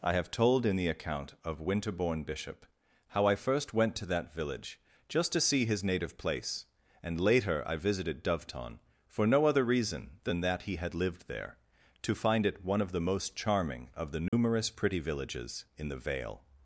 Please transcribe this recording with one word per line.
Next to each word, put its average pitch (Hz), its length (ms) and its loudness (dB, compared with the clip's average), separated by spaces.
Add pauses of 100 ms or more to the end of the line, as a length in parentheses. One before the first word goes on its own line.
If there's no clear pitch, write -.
I 87 100 2
have 90 180 0
told 123 340 4
in 95 120 4
the 90 100 2
account 76 480 -4 (100)
of 80 160 -4
Winterbourne 87 600 0
Bishop - 420 -8 (440)
how 101 180 2
I 101 80 6
first 139 360 -2
went 110 260 2
to 92 100 -6
that 87 260 -2
village 71 460 -6 (280)
just 165 260 0
to 160 80 2
see 131 240 4
his 107 180 0
native 90 340 0
place, - 480 -4 (380)
and 85 180 -2
later 101 460 4
I 82 80 -2
visited 82 480 -2
Doveton 64 560 -4 (280)
for 107 200 0
no 139 180 6
other 139 180 4
reason 107 480 0 (120)
than 87 180 -2
that 90 220 0
he 95 140 -4
had 85 180 -4
lived 90 320 -2
there, 52 300 -8 (440)
to 110 140 0
find 110 320 2
it 90 180 -2
one 98 160 2
of 95 120 -2
the 90 80 0
most 92 340 0
charming 78 600 -2
of 78 160 -6
the 78 80 -4
numerous 113 520 2
pretty 95 280 0
villages 69 680 -4 (120)
in 76 120 -4
the 69 80 -4
vale. 64 440 -4 (240)